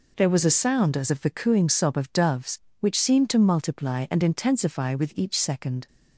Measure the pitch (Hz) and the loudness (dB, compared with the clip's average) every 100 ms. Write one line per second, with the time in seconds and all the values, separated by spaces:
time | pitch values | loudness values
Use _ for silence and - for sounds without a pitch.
0 | _ - 185 180 160 - 247 262 180 139 | _ 0 2 4 2 2 0 2 0 0
1 | 135 143 - - 233 220 165 - 156 139 | -2 -2 -4 -2 0 2 2 0 0 -2
2 | 135 - 170 127 - - - _ 208 - | -2 0 0 0 -6 -14 -16 _ -4 -2
3 | - 262 269 233 196 170 - - 135 127 | 2 2 4 4 4 2 -2 -6 -4 -4
4 | 135 175 170 165 247 262 175 - 131 131 | -2 0 0 0 -2 -2 -2 -4 -4 -2
5 | 151 - 190 - - 139 135 127 - _ | -4 -4 -4 -4 -4 -4 -6 -6 -10 _
6 | _ | _